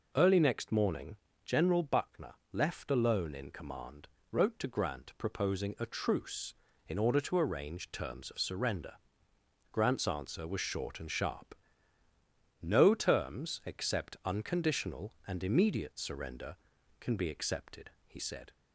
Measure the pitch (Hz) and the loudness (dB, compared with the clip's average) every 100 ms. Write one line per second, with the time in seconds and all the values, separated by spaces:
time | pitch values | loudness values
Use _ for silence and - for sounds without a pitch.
0 | _ - 180 190 147 - - 107 104 80 | _ 4 6 8 6 2 0 2 4 2
1 | 73 107 _ _ - 127 180 175 160 123 | -6 -12 _ _ 0 2 4 2 2 0
2 | - - 64 - _ 95 160 - - 135 | 0 -14 -16 -16 _ 0 0 -2 0 2
3 | 117 107 80 69 69 - 73 65 62 73 | 4 2 0 -6 -10 -10 -8 -8 -10 -14
4 | - _ _ - 208 - 127 113 85 65 | -20 _ _ 2 2 0 -4 0 -2 -2
5 | - - 110 - 98 98 101 - 117 - | -14 -4 -4 0 0 0 -2 -4 -6 -2
6 | - 180 - - - - _ _ - 90 | 0 0 -2 -10 -10 -14 _ _ -6 0
7 | 113 139 - 180 139 76 73 87 - - | 2 2 0 0 0 -2 -4 -8 -10 -8
8 | 71 62 - - - 92 120 98 - - | -8 -8 -12 -8 -6 0 0 -2 -6 -16
9 | _ _ _ _ _ _ _ - 110 131 | _ _ _ _ _ _ _ 2 4 4
10 | - 78 67 - 82 95 - - 64 - | 0 -2 -4 -8 -4 -4 -2 -4 -6 -6
11 | 80 - 90 - - - _ _ _ _ | -6 -2 -2 -4 -16 -20 _ _ _ _
12 | _ _ _ _ _ _ 82 110 180 220 | _ _ _ _ _ _ 2 8 8 6
13 | - 123 67 92 165 - - - - 85 | 4 2 2 -8 -8 -8 -10 -8 -2 -2
14 | - - - 101 - 175 156 147 92 69 | -4 -8 -4 -4 -2 0 0 -2 -4 -6
15 | 101 _ - 92 92 127 214 131 73 - | -10 _ -8 -4 2 4 4 2 -6 -8
16 | - 69 69 62 67 92 _ _ _ _ | -8 -6 -6 -8 -12 -12 _ _ _ _
17 | - 104 85 76 - 78 - - - _ | -4 0 -2 -2 -4 -4 -6 -18 -18 _
18 | _ 92 - 65 - _ _ | _ -10 -10 -10 -14 _ _